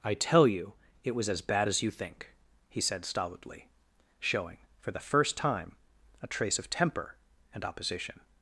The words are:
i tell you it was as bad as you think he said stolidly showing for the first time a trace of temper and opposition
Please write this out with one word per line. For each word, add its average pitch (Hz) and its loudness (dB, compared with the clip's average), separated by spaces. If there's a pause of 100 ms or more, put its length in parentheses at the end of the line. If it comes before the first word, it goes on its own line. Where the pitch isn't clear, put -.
i 107 0
tell 160 8
you 98 0 (300)
it 120 -2
was 110 0
as 90 0
bad 104 2
as 101 0
you 110 0
think - -12 (360)
he - -4
said 92 -2
stolidly - -6 (500)
showing 90 -4 (200)
for - -8
the 87 -8
first - 2
time 95 -2 (460)
a - -12
trace - -2
of - -10
temper - -2 (360)
and - -8
opposition - -8 (220)